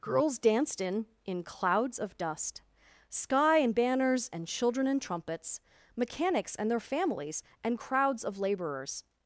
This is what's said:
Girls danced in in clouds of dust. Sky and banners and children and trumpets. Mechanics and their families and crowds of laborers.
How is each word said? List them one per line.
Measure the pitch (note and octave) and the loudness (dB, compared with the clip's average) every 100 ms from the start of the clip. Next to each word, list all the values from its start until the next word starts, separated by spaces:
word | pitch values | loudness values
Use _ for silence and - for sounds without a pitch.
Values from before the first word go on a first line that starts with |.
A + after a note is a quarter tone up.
Girls | - A3+ D4+ A#3+ | 2 2 2 2
danced | A3+ G#3+ D4+ - | 2 4 0 -2
in | F#3 G3+ A3 _ | -2 -2 -6 _
in | - F3+ | -8 -6
clouds | F3 - F#3 F#3+ B3+ - | -8 -2 2 2 0 -4
of | G3 - | -8 -4
dust. | E3 D#3 - - _ _ - - _ | -6 -4 -8 -12 _ _ -20 -20 _
Sky | - - C4+ D4+ D#4+ | -10 0 4 6 6
and | B3+ | 4
banners | A3+ B3 C4 C4 B3+ - | 2 2 2 2 2 -2
and | E3+ E3 | -8 -8
children | - A#3+ A#3+ C4+ | 0 0 2 2
and | C4+ | 0
trumpets. | - F3 - E3 - - _ - _ - | -2 -6 -4 -8 -8 -12 _ -20 _ -4
Mechanics | A#3+ - F4 D4+ F3+ | -4 0 2 2 -2
and | - G#3+ | -4 0
their | A#3 | -2
families | - C#4 F4+ F#3 D3 - _ _ | -2 -2 0 -2 -6 -8 _ _
and | A3+ | -4
crowds | A#3+ - C4 C#4 A#3+ | -2 -2 2 2 0
of | - G3 | -4 -2
laborers. | G3 G3+ E3+ C#3 C3+ - _ _ | -2 0 -2 -4 -6 -10 _ _